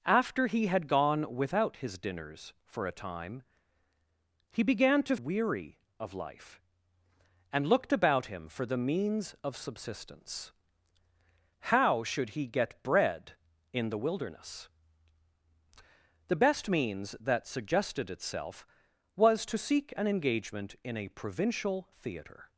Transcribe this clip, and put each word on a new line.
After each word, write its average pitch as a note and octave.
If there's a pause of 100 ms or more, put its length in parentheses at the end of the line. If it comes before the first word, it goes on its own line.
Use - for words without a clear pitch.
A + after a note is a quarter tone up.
After B3
he A3
had F3+
gone D3
without E3+
his F#2+
dinners D#2+ (120)
for G2+
a F2
time, F2+ (1080)
he A3+
began C4
to C4+
weary C3+ (200)
of G#2
life, E2 (920)
and C#3+
looked A3+
about D3+
him E2
for -
the B2+
means F#3 (100)
of C#3
subsistence. - (1200)
How G#3+
should A#2+
he C#3+
get A#2
bread C3 (380)
in A#2
the G#2+
wilderness? C3 (1600)
The F3+
best C4
means A2
that A#2+
suggested C3
itself E2+ (500)
was A3
to A3+
seek -
an G3
engagement G#2+ (100)
in A#2
a G2+
provincial F#3+
theatre. -